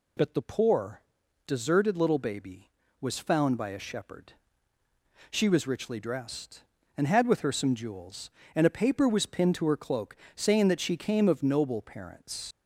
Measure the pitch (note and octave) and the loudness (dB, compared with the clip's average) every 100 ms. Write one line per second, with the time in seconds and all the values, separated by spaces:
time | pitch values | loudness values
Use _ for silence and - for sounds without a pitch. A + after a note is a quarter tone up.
0 | _ - D3+ D3 - - A3+ D#3+ G2+ G#2+ | _ -4 -2 -2 -4 2 4 4 0 -12
1 | _ _ _ _ - C3 A#2 F3 G#3 F3 | _ _ _ _ -6 -4 4 4 4 2
2 | E3 D3+ B2+ G2+ G2 F#2 _ _ _ _ | 2 2 0 -8 -12 -18 _ _ _ _
3 | C3 - - D#3+ C#3+ A#2 G#2+ G2 - A#2 | -6 -6 0 2 2 0 -4 -8 -10 -12
4 | - - - _ _ _ _ _ _ _ | -12 -18 -18 _ _ _ _ _ _ _
5 | _ _ - - G#3+ F3 C3+ B2 - A2+ | _ _ -8 0 4 4 2 -6 -6 -8
6 | A#2 B2+ A#2 - - - _ _ _ - | -6 -8 -8 -14 -16 -20 _ _ _ -2
7 | C#3+ G#3 B3 G3 D3 - C#3 A#2+ A#2 F#2+ | 4 4 4 2 0 0 0 0 -4 -10
8 | F2 - - _ - - E3 - A3+ C#4 | -14 -16 -18 _ -6 -2 -2 0 -2 2
9 | C4+ G#3 - - F3+ E3+ D#3+ D3 - B2+ | 0 0 -2 -2 0 0 -2 -2 -4 -6
10 | G2+ - - - - G#3+ G3 E3+ - E3+ | -6 -16 -20 -4 2 4 4 2 -2 -4
11 | - G#3+ G3+ D3+ C3+ C#3+ C#3+ A2+ - G#2+ | -2 2 2 4 2 2 0 -4 -8 -14
12 | F2 E2 - - - - | -14 -16 -14 -12 -12 -16